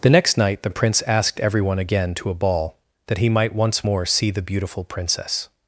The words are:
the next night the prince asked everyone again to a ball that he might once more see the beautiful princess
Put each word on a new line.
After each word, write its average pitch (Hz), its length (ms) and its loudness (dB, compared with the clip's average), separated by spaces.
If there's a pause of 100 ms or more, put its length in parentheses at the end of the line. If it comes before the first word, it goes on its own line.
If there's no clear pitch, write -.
the 139 80 6
next 170 260 6
night 101 280 2
the 104 80 -2
prince 110 320 0
asked 110 360 0
everyone 101 380 0
again 92 380 0
to - 160 -6
a 90 40 -4
ball 85 400 0 (320)
that 101 120 -2
he 117 100 2
might 110 240 2
once 110 320 0
more 98 220 0
see - 260 0
the 98 120 -4
beautiful 95 420 -6
princess - 640 -6 (180)